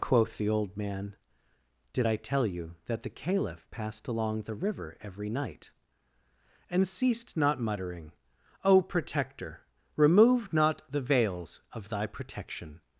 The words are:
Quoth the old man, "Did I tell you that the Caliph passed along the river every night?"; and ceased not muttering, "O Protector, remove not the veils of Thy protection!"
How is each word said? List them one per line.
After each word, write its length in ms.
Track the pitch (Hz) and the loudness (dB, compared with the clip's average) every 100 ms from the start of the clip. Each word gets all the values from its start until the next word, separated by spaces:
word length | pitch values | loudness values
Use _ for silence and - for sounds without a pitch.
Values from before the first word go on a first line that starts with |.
Quoth 380 | - 127 110 - | 4 2 2 -2
the 100 | 104 | 0
old 280 | 107 101 101 | 0 -2 -4
man, 380 | 104 95 101 - _ _ _ _ _ _ _ | -4 -4 -8 -12 _ _ _ _ _ _ _
"Did 160 | 131 113 | 0 0
I 100 | 110 | 0
tell 300 | - 139 113 | -2 0 0
you 300 | 87 82 82 - | -2 -8 -10 -8
that 160 | 113 | -6
the 80 | 117 | -6
Caliph 580 | - 170 196 107 80 _ | -8 -2 -2 -2 -6 _
passed 360 | - 107 - - | -8 -6 -6 -4
along 360 | 113 110 110 | -2 -2 -2
the 120 | 107 | -6
river 420 | 107 190 143 80 - | -4 -4 -4 -10 -10
every 280 | 104 92 104 | -12 -6 -4
night?"; 440 | 123 120 - - _ _ _ _ _ _ _ _ _ _ | -4 -6 -8 -16 _ _ _ _ _ _ _ _ _ _
and 160 | 180 190 | 0 0
ceased 500 | - 254 226 - - | 2 0 0 -4 0
not 240 | 143 127 | 0 2
muttering, 520 | 110 104 90 87 78 _ _ _ _ _ | -2 -2 -4 -6 -12 _ _ _ _ _
"O 160 | 196 190 | 4 4
Protector, 840 | 185 175 135 151 127 - 85 76 _ _ _ - | 4 -4 -2 -4 -4 -8 -12 -12 _ _ _ 4
remove 560 | 151 180 240 254 208 | 6 8 8 6 2
not 300 | 160 156 151 _ | 2 2 0 _
the 100 | 143 | -6
veils 640 | 127 135 110 90 85 - _ | 2 4 4 0 -8 -12 _
of 160 | 117 101 | -12 -6
Thy 180 | 104 107 | -4 -4
protection!" 760 | - 107 - - - 80 76 _ | -4 -8 -8 -8 -10 -12 -14 _